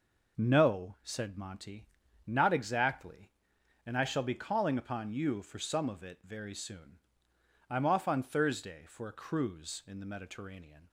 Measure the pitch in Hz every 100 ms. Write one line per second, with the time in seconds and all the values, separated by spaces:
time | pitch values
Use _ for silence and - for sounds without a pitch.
0 | _ _ _ - 113 139 151 95 92 -
1 | - - 107 95 95 95 - 104 - _
2 | _ _ - 123 180 160 104 120 127 -
3 | 87 - 101 _ _ _ _ _ - 123
4 | 131 143 123 120 - 214 185 127 - 120
5 | 107 117 156 107 - 98 - 156 143 95
6 | 92 87 92 107 104 98 - 95 76 87
7 | _ _ _ _ _ _ _ 127 143 185
8 | - 139 127 151 151 127 101 80 82 -
9 | 110 - - 160 123 85 78 - - 98
10 | 98 101 92 - 98 95 80 76 87